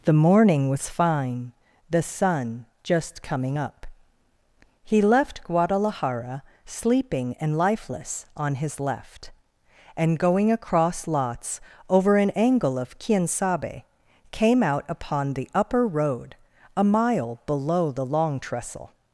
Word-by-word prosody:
The 165 - +4
morning 165 -2 +6
was 135 +1 -2
fine, 130 -8 -1 0.4
the 170 0 +2
sun 130 - -2 0.2
just 170 -3 -2
coming 140 -2 -3
up. 145 - -7 1.0
He 215 -1 +4
left 245 +7 +3
Guadalajara, 170 - -1 0.2
sleeping 230 - -1
and 155 0 -1
lifeless, 195 +6 -2
on 145 -2 -2
his 150 +1 -6
left, 140 -1 -7 0.7
and 165 0 +2
going 190 +6 +3
across 170 -6 0
lots, 135 -7 -3 0.3
over 190 +2 +5
an 200 -1 +4
angle 210 - +2
of 125 0 -9
Quien 200 -7 +1
Sabe, 180 +1 -2 0.5
came 235 +3 +4
out 140 -7 0
upon 145 -4 -4
the 130 -1 -7
Upper 240 +6 +2
Road, 150 - -3 0.4
a 195 - +4
mile 205 - +1
below 150 +3 0
the 135 0 -5
Long 155 0 -1
Trestle. 120 -4 -9
165 Hz, 125 wpm, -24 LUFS, 135-200 Hz, 1.0 s, morning